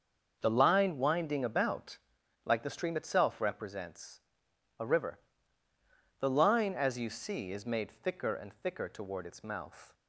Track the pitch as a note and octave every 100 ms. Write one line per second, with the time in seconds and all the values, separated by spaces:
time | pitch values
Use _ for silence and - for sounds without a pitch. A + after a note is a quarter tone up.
0 | _ _ _ _ A2+ A2+ D3 F#3+ G3 C#3+
1 | C3+ E3+ D#3+ C#3+ A#2+ A#2 A3 - - -
2 | _ _ _ _ - A#2 C#3+ - E3+ D#3+
3 | - F#3 C#3+ - G#2 - G2+ G2 F2 D#2
4 | - - _ _ _ _ _ _ A#2 D#3+
5 | G#2 D2 _ _ _ _ _ _ _ _
6 | _ _ C3+ C3 F3+ A#3 G3+ F#3 C3+ B2
7 | A#2 - - F#3+ F#2 G2+ A2+ A#2 G#2 -
8 | F#3 F3+ A#2 G2 G2+ - F#3 - F#2 -
9 | F#2+ F#2+ E2+ - G#2+ G2+ D#2+ - - _